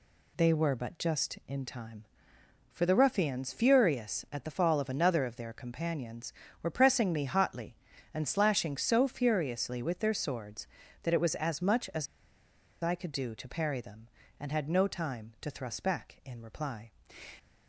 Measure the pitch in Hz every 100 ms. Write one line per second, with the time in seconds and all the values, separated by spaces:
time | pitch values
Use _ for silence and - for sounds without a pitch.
0 | _ _ _ 143 165 156 156 123 123 -
1 | 170 156 - - - 139 131 127 113 110
2 | - _ _ - _ _ _ - 175 190
3 | 262 - 151 127 135 - 247 269 196 131
4 | 107 - - 143 156 - 170 151 139 135
5 | 175 170 127 113 117 - 123 123 170 160
6 | 117 117 - - - - 165 - 262 -
7 | 196 156 139 190 185 - 107 - _ -
8 | - 151 151 - 214 202 160 139 - 233
9 | 262 - 247 208 143 117 - 123 120 -
10 | 214 214 - 120 104 104 - - - -
11 | 170 160 165 - 160 156 185 240 - 160
12 | 143 _ _ _ _ _ _ _ 170 175
13 | 165 139 123 110 - - 156 131 110 107
14 | 117 _ - _ 143 156 143 180 196 -
15 | 156 120 110 - 151 - 127 - 196 147
16 | - - 131 120 113 - 147 110 113 _
17 | _ - - - _ _